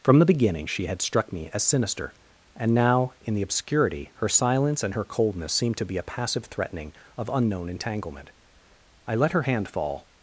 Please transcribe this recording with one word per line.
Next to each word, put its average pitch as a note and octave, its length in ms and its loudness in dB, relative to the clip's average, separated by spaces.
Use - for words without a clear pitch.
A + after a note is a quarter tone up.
From C3+ 140 8
the E3 80 8
beginning A2+ 400 2
she F2+ 220 -4
had F#2 120 -4
struck - 320 0
me D#2+ 220 -10
as G#2 100 -2
sinister - 500 0
and A2+ 180 0
now, B2 480 4
in A2 140 -4
the G2+ 80 -2
obscurity, F2+ 720 -2
her A2 120 -2
silence C3+ 560 2
and G2 100 -4
her G2+ 120 -2
coldness F#2+ 480 -2
seemed A#2 240 0
to A2 80 -4
be F#2+ 100 -6
a F2 80 -2
passive - 420 -6
threatening D#2+ 460 -8
of A2+ 140 -6
unknown G#2 380 0
entanglement. F2+ 640 -8
I A2+ 80 -2
let C#3 160 2
her E3+ 120 0
hand B2 280 0
fall. D2 380 -6